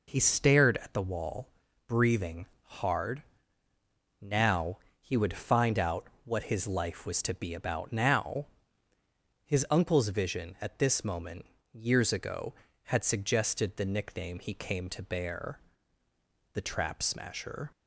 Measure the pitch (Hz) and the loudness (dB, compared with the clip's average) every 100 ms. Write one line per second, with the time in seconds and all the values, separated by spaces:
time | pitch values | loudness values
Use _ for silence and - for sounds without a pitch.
0 | - 135 - - 139 143 135 110 - 107 | -2 0 2 4 6 8 8 4 -4 -4
1 | 95 87 80 - - _ _ _ - 117 | -2 -4 -4 -6 -12 _ _ _ -2 4
2 | 120 117 85 87 - _ _ - 92 85 | 4 4 -2 -8 -14 _ _ -4 -2 0
3 | 95 135 - _ _ _ _ _ _ _ | -2 -6 -12 _ _ _ _ _ _ _
4 | _ _ 101 104 113 90 82 - - _ | _ _ -4 2 4 2 -2 -6 -16 _
5 | _ 127 101 - - 120 117 107 85 85 | _ 0 2 -2 2 4 4 2 0 -2
6 | - _ 120 110 - 104 101 92 87 - | -8 _ -4 -4 -2 -4 -2 -2 -4 -6
7 | - - - - 87 82 - 82 87 113 | -6 -4 -4 -6 -6 -6 -4 -6 -4 0
8 | 127 131 - - 147 _ _ _ _ _ | 2 0 -2 -8 -10 _ _ _ _ _
9 | _ _ _ _ _ 143 139 156 - 156 | _ _ _ _ _ 0 4 2 6 4
10 | 104 98 92 87 85 92 104 - 135 - | 4 0 -2 -4 -8 -8 -10 0 0 2
11 | 107 87 85 87 - _ _ 113 117 123 | -2 -4 -6 -12 -16 _ _ -6 4 4
12 | 110 101 95 90 - - _ _ - 123 | 4 0 -4 -6 -8 -10 _ _ -4 -2
13 | - 107 98 113 110 - 101 - 98 101 | 0 -2 2 0 0 -2 -4 -2 -2 -2
14 | - - 90 87 - 101 - 92 90 - | -4 -8 -8 -8 -8 -8 -6 -4 -4 -8
15 | 95 90 87 85 - 139 - _ _ _ | -6 -4 -4 -6 -8 -10 -18 _ _ _
16 | _ _ _ _ _ - - - 82 - | _ _ _ _ _ -8 -6 -4 -4 -2
17 | - - - - - - 151 _ | -6 -4 -10 -10 -10 -10 -10 _